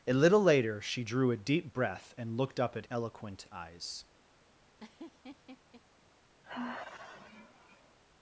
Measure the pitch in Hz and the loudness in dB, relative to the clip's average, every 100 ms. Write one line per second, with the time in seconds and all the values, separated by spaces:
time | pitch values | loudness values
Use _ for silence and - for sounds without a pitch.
0 | - 131 165 214 185 143 113 104 - - | 2 6 8 8 8 6 4 -4 -6 -6
1 | 110 123 127 113 101 151 139 120 117 90 | -2 2 2 2 0 0 0 -2 -2 -4
2 | - - 117 113 135 - 120 110 101 120 | -12 -12 -6 -2 -2 0 -2 -2 -6 -6
3 | 113 - 107 95 - 95 82 85 - - | -6 -10 -14 -14 -14 -14 -14 -14 -14 -14
4 | - _ _ _ _ _ _ _ 220 _ | -16 _ _ _ _ _ _ _ -20 _
5 | 330 _ 254 - - 262 _ 240 _ _ | -20 _ -20 -20 -20 -20 _ -20 _ _
6 | _ _ _ _ - 247 247 - - - | _ _ _ _ -14 -8 -8 -8 -14 -16
7 | - - - 220 - - - - _ _ | -18 -20 -20 -20 -20 -20 -20 -20 _ _
8 | _ _ | _ _